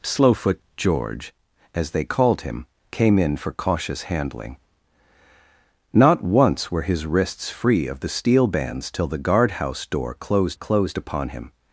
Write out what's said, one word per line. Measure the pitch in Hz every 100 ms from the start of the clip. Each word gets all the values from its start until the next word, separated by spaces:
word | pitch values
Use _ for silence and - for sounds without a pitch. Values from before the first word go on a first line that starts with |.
"Slowfoot | - - 131 110 101 90 _ -
George," | 95 76 55 57 - _ _ _ _
as | 87 78
they | 82
called | 73 - 127 95
him, | 69 58 - _ _
came | - 117 101
in | 80 73
for | 82
cautious | - - 85 - 71
handling. | - 82 71 60 55 65 _ _ _ _ _ _ _ _ _ _ _ _ _
Not | 101 139 160
once | 92 110 127 69 -
were | 85
his | 80 85
wrists | 78 87 95 - -
free | - 120 101 65
of | 69
the | 82
steel | - 120 127 120
bands | 80 64 64 -
till | - 80
the | 76
guardhouse | 69 101 120 - 69 65
door | - 76 60
closed | - - 101 90 -
closed | - 107 92 -
upon | - 76 67
him. | 62 58 _ _